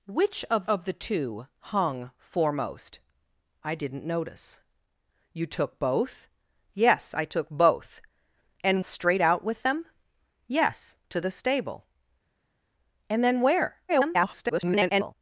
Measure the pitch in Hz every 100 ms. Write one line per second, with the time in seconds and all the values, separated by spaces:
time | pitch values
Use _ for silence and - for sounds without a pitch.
0 | - 214 403 - - 220 185 202 175 175
1 | - 196 131 107 127 _ - 208 170 127
2 | 123 _ - 180 156 147 110 - - -
3 | _ _ _ _ _ _ 151 160 143 135
4 | 151 170 160 - - - _ _ _ _
5 | _ _ _ 160 160 - 147 _ 135 139
6 | 262 - - _ _ _ _ 196 233 190
7 | - - 156 165 147 147 170 - - -
8 | - _ _ _ _ _ 190 190 - -
9 | 175 190 165 175 208 226 262 302 330 _
10 | _ _ _ _ _ 277 302 - - -
11 | _ 175 175 - 254 269 143 78 _ _
12 | _ _ _ _ _ _ _ _ _ _
13 | _ 220 247 247 254 349 - - - 311
14 | 285 339 185 - - 220 175 196 185 196
15 | 208 -